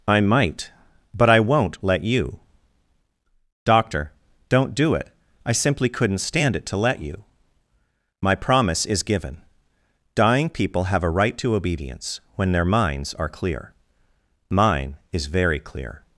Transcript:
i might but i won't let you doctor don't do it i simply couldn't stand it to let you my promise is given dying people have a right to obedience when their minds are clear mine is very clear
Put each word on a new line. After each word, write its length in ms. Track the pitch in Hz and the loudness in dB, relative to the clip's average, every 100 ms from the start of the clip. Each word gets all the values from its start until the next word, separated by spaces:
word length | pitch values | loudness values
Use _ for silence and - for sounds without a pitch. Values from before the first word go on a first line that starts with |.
| - | 2
i 140 | 104 | 4
might 500 | 101 127 92 - - _ _ _ _ | 4 4 2 -4 -16 _ _ _ _
but 160 | 95 117 | 2 6
i 100 | 113 | 6
won't 440 | 110 147 95 - | 4 2 0 -4
let 200 | 95 90 | -2 0
you 360 | 95 123 67 - _ _ _ _ _ _ _ _ _ _ _ _ | 0 -2 -4 -8 _ _ _ _ _ _ _ _ _ _ _ _
doctor 460 | - 113 - 76 76 _ _ _ _ | 4 4 2 -6 -6 _ _ _ _
don't 260 | 127 135 | 2 2
do 200 | 110 156 | 0 0
it 140 | 87 - _ _ _ | 0 -4 _ _ _
i 60 | - | -4
simply 380 | 117 147 143 127 | -2 0 0 -2
couldn't 300 | - 113 95 | 0 0 0
stand 360 | - 156 143 | -2 0 0
it 100 | 82 - | -2 -4
to 100 | 95 | -2
let 240 | 117 - | -2 -2
you 220 | 76 90 _ _ _ _ _ _ _ _ _ _ | -10 -12 _ _ _ _ _ _ _ _ _ _
my 140 | 95 | 0
promise 500 | 196 - 131 101 80 | 0 2 2 2 -2
is 180 | - 98 | -2 -4
given 360 | - 101 76 71 _ _ _ _ _ _ _ | -2 -4 -4 -14 _ _ _ _ _ _ _
dying 340 | - 110 127 160 | 0 2 2 -2
people 360 | - 95 90 | -2 -2 -2
have 180 | 92 95 | 0 0
a 80 | 85 | 0
right 260 | 85 110 123 | 2 0 0
to 160 | 127 | -2
obedience 680 | 107 90 80 67 60 - - _ | -2 -2 -6 -8 -12 -12 -14 _
when 180 | - 95 | -2 0
their 120 | 87 | 2
minds 500 | 85 110 92 69 71 | 2 2 0 -4 -8
are 140 | - 78 | -6 -8
clear 440 | - 92 69 - _ _ _ _ _ _ _ _ | -4 -4 -4 -10 _ _ _ _ _ _ _ _
mine 480 | 92 107 73 67 71 _ | 2 2 2 -4 -12 _
is 140 | 87 71 | -8 -4
very 320 | 90 90 73 | 0 0 -2
clear 440 | - - 62 - _ | -6 -12 -12 -14 _